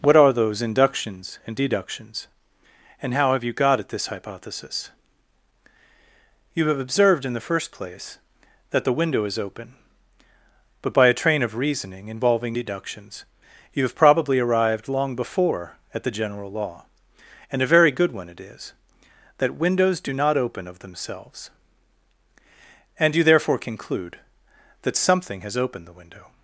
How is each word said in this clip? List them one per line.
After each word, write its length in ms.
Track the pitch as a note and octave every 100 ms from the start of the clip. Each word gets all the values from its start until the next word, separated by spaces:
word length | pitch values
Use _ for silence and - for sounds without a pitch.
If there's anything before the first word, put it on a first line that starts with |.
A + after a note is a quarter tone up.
What 140 | C#3+ D3+
are 160 | C#3+
those 300 | A#2+ A2 G#2+
inductions 720 | A#2 A2 C3+ - A2+ F#2+ F#2 -
and 100 | -
deductions, 720 | A2 C3+ G#2 - - A2 - - _ _ _ _ _ _ _
and 100 | B2+
how 200 | C3 C#3
have 100 | C3
you 100 | A#2+
got 260 | A#2 C#3 B2+
at 100 | G2+
this 180 | G#2 -
hypothesis? 800 | G2 - F#2+ G#2+ - - - - _ _ _ _ _ _ _ _ _ _ _ _ _ _ _ _
You 140 | E3 D#3
have 100 | C#3+
observed 440 | C3 - G3+ D#3+
in 100 | B2+
the 140 | A#2+ -
first 240 | E3 -
place, 460 | - F#2 F#2 - - _ _ _ _ _
that 120 | C#3
the 100 | C#3
window 320 | B2+ E3 B2+
is 120 | G#2 G#2+
open; 380 | G2+ - A#2 _ _ _ _ _ _ _ _ _ _ _
but 120 | C3+
by 140 | C3+ B2+
a 140 | B2
train 220 | E3 D3+
of 120 | A#2+
reasoning 520 | A2 D3 C#3 F#2+ F#2+ G#2
involving 500 | A2 B2 A#2 A#2
deductions, 720 | A#2 A#2 G2 - - G2+ - - _ _ - _
you 100 | -
have 120 | C3+ -
probably 440 | D#3 D#3 C#3 C3
arrived 480 | A#2+ A2+ A2+ A2 A#2+
long 260 | C3+ C3+
before 640 | B2 A#2+ - F3+ G2 E2+ - _
at 100 | A2+
the 80 | B2+
general 380 | G#2 G#2+ G#2 G2+
law 340 | G#2+ G2+ E2+ - _ _ _ - - -
and 120 | C3+
a 120 | C3 E3+
very 140 | E3
good 240 | C3 F3
one 160 | A2+ F2
it 100 | E2+
is 340 | F#2+ A2+ - _ _ _ _ _ _ -
that 180 | B2+ C#3
windows 420 | E3+ F#3 F#3+ F3+
do 140 | -
not 240 | C3+ D3 D3
open 300 | B2 - F2+
of 120 | F2+
themselves; 680 | G2 F2+ - F#2+ C3+ - - _ _ _ _ _ _ _ _ _ _ _ - - _ -
and 160 | D#3
you 100 | D#3
therefore 340 | D#3+ D#3+ - B2+
conclude 640 | - A2 - A#2 F2 - _ _ _ _ _ _
that 120 | C3 -
something 460 | - F#3 - G2
has 160 | G2+ A2+
opened 280 | B2+ F2+ E2+
the 160 | F2
window. 280 | F2 F2+ F2+ _